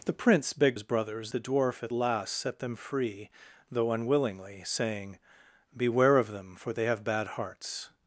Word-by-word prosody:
The - - 0
prince 205 - +4
begged 135 -7 +4
his 105 - -9
brothers, 110 0 -3
the 125 - -2
dwarf 130 0 0
at 115 +1 -6
last 120 -4 0
set - - -3
them 120 -3 -6
free, 110 -3 -4 0.4
though 115 -1 +1
unwillingly, 115 -6 -1
saying, 100 -5 -3 0.6
'Beware 130 +3 +6
of 110 -4 +1
them, 95 -2 -12
for 115 +5 -6
they 115 - -1
have 115 -2 0
bad 110 -1 0
hearts. - - -7
115 Hz, 170 wpm, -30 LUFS, 105-125 Hz, 0.6 s, Beware